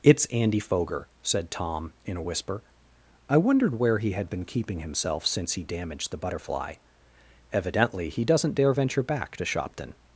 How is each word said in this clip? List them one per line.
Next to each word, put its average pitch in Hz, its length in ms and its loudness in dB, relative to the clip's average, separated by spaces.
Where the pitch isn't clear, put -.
"It's 143 220 8
Andy 113 340 2
Foger!" 82 480 -2
said 87 300 -2
Tom, 82 420 -4
in 92 120 -4
a 82 60 -6
whisper. 87 420 -6
"I 143 100 4
wondered 208 400 4
where 113 200 4
he 107 140 0
had 95 180 -4
been 90 160 -4
keeping 104 360 -4
himself 78 460 -4
since - 280 -2
he 87 100 -6
damaged 80 460 -8
the 90 60 -6
Butterfly. 78 600 -6
Evidently 92 560 0
he - 160 -2
doesn't 156 300 2
dare 139 200 4
venture 135 300 0
back - 340 -6
to - 80 -4
Shopton. 71 500 -6